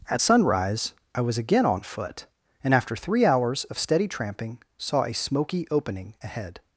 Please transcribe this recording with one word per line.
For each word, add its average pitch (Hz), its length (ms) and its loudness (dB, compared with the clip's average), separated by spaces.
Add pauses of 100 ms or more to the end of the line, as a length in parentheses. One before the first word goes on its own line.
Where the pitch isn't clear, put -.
At - 120 -2
sunrise 107 760 2 (200)
I 127 60 -2
was 120 180 0
again 120 280 2
on 92 160 0
foot, - 440 -10 (380)
and 135 100 4
after 117 220 2
three 233 280 0
hours 131 400 2
of - 140 -10
steady 180 300 0
tramping, 113 540 -8 (160)
saw 135 260 -2
a 123 80 -6
smoky 151 580 -2
opening 104 520 -4
ahead. 101 380 -10 (160)